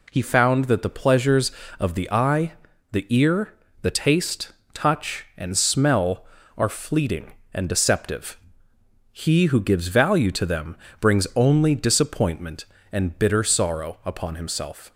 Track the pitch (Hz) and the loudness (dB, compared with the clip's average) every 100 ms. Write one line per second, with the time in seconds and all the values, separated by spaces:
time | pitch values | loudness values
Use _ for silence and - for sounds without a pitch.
0 | _ 135 - 127 123 131 131 113 98 - | _ -4 0 2 4 2 0 0 -2 -2
1 | 139 131 131 135 127 - - - 95 87 | 2 2 4 2 0 -8 -20 -4 -4 -2
2 | 85 110 131 151 165 - _ _ _ 101 | -2 0 0 0 -2 -8 _ _ _ -6
3 | - 120 147 180 214 _ _ _ 90 - | 0 2 2 0 -4 _ _ _ -6 -2
4 | - 160 - - - - _ - 151 160 | 0 0 -2 -10 -12 -16 _ -2 0 0
5 | - - - - 90 92 - - 147 117 | -6 -14 -16 -14 -6 -2 -2 0 2 2
6 | 90 95 - - _ - 110 - - 156 | 0 -4 -10 -20 _ -4 -4 -4 -4 -2
7 | 139 80 - - _ - 90 90 - 98 | -2 -6 -8 -20 _ -6 -2 0 0 0
8 | - 73 - - - _ _ _ _ _ | -2 -10 -10 -18 -20 _ _ _ _ _
9 | _ - - 160 175 127 98 92 87 104 | _ -6 2 2 4 2 2 0 2 2
10 | 151 202 101 - 87 80 78 - - - | 4 2 0 0 -2 -4 -6 -16 -20 0
11 | 110 101 92 120 127 151 156 135 117 - | 2 2 0 2 4 4 4 2 0 0
12 | 147 - 98 80 85 80 - _ _ 104 | 0 0 -2 -2 -10 -12 -18 _ _ -2
13 | 92 - 107 107 110 - 87 80 78 - | -2 0 0 2 0 0 0 -4 -8 -8
14 | 92 - 85 80 82 - 76 - - | -10 -8 -8 -8 -8 -8 -8 -12 -20